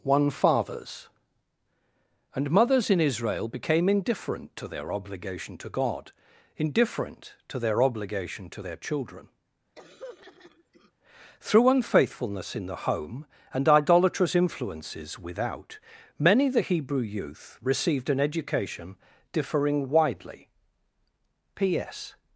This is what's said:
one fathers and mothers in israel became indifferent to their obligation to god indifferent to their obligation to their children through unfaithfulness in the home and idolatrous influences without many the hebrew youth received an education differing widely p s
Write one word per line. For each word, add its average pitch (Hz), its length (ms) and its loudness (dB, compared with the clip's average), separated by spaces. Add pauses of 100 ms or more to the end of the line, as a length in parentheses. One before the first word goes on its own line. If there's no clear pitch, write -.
one 143 280 4
fathers 113 760 0 (1200)
and 139 160 -2
mothers 226 400 4
in 185 100 4
israel 110 480 0
became 160 400 0
indifferent 196 680 -2
to - 120 -10
their 78 240 -6
obligation 95 680 -8
to - 100 -12
god 113 420 -4 (460)
indifferent 147 760 -2 (140)
to 131 100 -6
their 113 240 2
obligation 104 680 -4
to - 120 -12
their 87 160 -8
children - 520 -8 (2000)
through 240 300 6
unfaithfulness 131 840 2
in 98 120 -4
the 92 220 -4
home 101 380 -4 (280)
and 139 160 2
idolatrous 170 680 4
influences 90 840 -2
without 87 600 -8 (400)
many 233 300 6
the 247 120 2
hebrew 143 400 -2
youth 101 600 -6
received 131 480 0
an 135 100 2
education 139 760 -4 (340)
differing 147 560 0
widely 139 600 0 (1080)
p 185 240 0
s - 360 -10 (200)